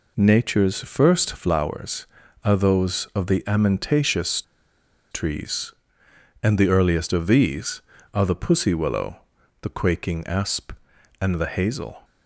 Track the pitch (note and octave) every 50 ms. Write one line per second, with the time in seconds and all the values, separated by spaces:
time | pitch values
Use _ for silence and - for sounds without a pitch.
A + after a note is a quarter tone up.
0 | _ _ _ - G2+ G#2 G#2 A#2 A#2 - - G#2+ G2 F#2+ F#2+ - - - - -
1 | C3+ E3 F3+ F3 - - - - - F2+ E2 D#2 D2+ - - - - - - -
2 | - _ _ - _ _ _ _ _ G#2 G#2 F#2+ G2 G2 F#2+ F#2 F#2 F2+ - -
3 | - - _ G2+ F2+ F#2+ G2 F#2 - - G#2 G#2+ G#2+ G2+ G2 F#2 - - D3 D3+
4 | C#3+ - - F#2 E2 - - - _ _ _ _ _ _ _ _ _ _ _ _
5 | _ _ - - - D#2+ D2 - - - - - - - _ _ _ _ _ _
6 | _ _ _ _ _ _ _ _ - G#2+ G#2+ F#2+ G2 F2+ F#2+ F#2+ F#2 F2+ E2+ D#2+
7 | D#2 - F#2 F2 E2 F2 A2+ C#3 B2 D#2 C#2 D2+ - - - - _ _ _ -
8 | _ _ - G#2 G2+ F2+ F2 - - - E3+ - - G2+ F2 D#2+ D#2 C#2 A#1+ G1+
9 | G1+ G1+ - _ _ _ _ _ _ _ _ _ - - _ - - F#2 F2 -
10 | - G2 E2+ E2 E2 - F2 G2 G2 - - - _ - - _ _ _ _ _
11 | _ _ _ _ G2 F#2+ F2+ D#2+ E2 - - - F#2 G#2+ C3 B2 E2+ A1 - -
12 | _ _ _ _ _